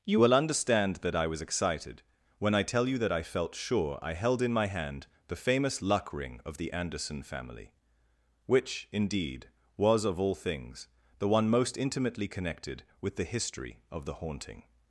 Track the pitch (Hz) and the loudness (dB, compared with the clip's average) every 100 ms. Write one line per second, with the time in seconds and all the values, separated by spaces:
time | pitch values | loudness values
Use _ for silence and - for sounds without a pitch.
0 | - 147 120 131 156 147 - 110 98 87 | 4 6 8 6 4 0 4 4 4 0
1 | 90 85 82 80 80 - 92 78 67 - | 0 0 0 -2 -4 0 0 0 -6 -16
2 | _ _ _ _ 104 104 95 120 127 131 | _ _ _ _ 2 2 2 2 2 2
3 | 107 85 82 92 85 - - 117 76 69 | 2 0 0 -2 -2 -4 0 2 2 -2
4 | 78 82 117 127 123 117 101 95 73 69 | -6 -2 0 2 2 2 0 -2 -4 -8
5 | - _ - 85 - 131 139 - 95 101 | -14 _ -10 -4 0 2 0 -2 2 0
6 | - 76 67 62 - 76 85 87 87 76 | 0 -8 -8 -8 -12 -6 -4 -4 -4 -6
7 | - 73 67 69 62 57 50 _ _ _ | -6 -8 -8 -10 -10 -14 -16 _ _ _
8 | _ _ _ _ - 127 - - - 104 | _ _ _ _ 2 2 2 -10 -6 -2
9 | 101 101 78 64 - _ _ - 104 113 | 0 0 -2 -6 -14 _ _ 2 4 4
10 | 104 85 98 92 90 73 60 67 - _ | 2 0 0 0 -4 -4 -8 -16 -18 _
11 | _ _ 101 107 110 117 131 - 135 135 | _ _ 2 4 6 4 2 0 -2 0
12 | 123 - 101 - 90 76 - 64 - _ | -2 -2 -6 -4 -6 -6 -10 -10 -14 _
13 | 98 - 87 117 - - 64 55 _ 85 | -6 -2 -4 -2 -4 -6 -12 -12 _ -8
14 | 71 73 82 71 - 50 _ _ _ | -8 -8 -8 -8 -10 -16 _ _ _